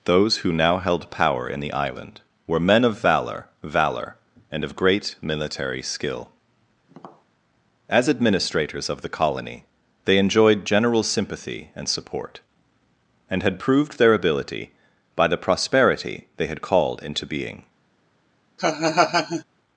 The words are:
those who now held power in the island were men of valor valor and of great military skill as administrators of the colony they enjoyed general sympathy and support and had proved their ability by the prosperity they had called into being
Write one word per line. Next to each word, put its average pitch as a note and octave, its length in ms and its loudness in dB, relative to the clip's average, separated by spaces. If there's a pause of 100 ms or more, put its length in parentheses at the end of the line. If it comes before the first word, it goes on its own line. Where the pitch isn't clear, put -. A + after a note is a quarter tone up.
those G2+ 320 4
who F#2 140 -2
now E2 280 2
held F2+ 320 -2
power C2 360 0
in C2+ 120 -6
the D2+ 140 -6
island B1+ 480 -6 (260)
were E2 120 0
men G2+ 240 4
of A2+ 140 0
valor C2+ 480 0 (160)
valor C#2+ 540 -2 (360)
and D2+ 120 -4
of D2 140 -8
great F#2+ 440 0
military D2 640 -6
skill B1+ 460 -8 (1600)
as B2+ 180 4
administrators F2+ 800 0
of C#2+ 140 -6
the - 80 -8
colony B1+ 540 -4 (420)
they G2 100 4
enjoyed G2+ 480 4
general A2+ 380 2
sympathy F2 760 -6
and D2+ 100 -10
support - 540 -8 (920)
and F#2+ 120 -2
had F#2+ 160 0
proved C#3+ 400 0
their A2+ 160 6
ability D2 580 -2 (440)
by E2+ 120 4
the E2 80 2
prosperity F2 880 0 (140)
they E2 80 0
had D2+ 160 -8
called C#2+ 400 0
into D2+ 240 -8
being C2 380 -8 (2000)